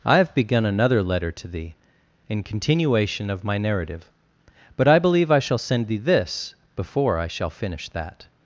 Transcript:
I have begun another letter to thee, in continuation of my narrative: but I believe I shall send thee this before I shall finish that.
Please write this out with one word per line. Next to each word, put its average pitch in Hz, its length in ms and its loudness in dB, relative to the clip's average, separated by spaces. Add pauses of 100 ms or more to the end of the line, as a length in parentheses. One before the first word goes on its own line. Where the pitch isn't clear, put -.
I 135 140 4
have 180 160 2
begun 117 320 2
another 107 380 2
letter 87 280 -2
to - 160 -16
thee, 82 280 -8 (520)
in 107 160 -4
continuation 110 840 0
of 98 140 -4
my 104 140 -2
narrative: 90 520 -4 (680)
but 131 120 2
I 156 120 6
believe 175 300 2
I 147 100 6
shall 131 180 -2
send 120 300 -2
thee 110 100 -2
this 120 580 -2 (200)
before 101 440 -2
I 85 80 -4
shall - 220 -6
finish 85 400 -8
that. - 380 -10 (180)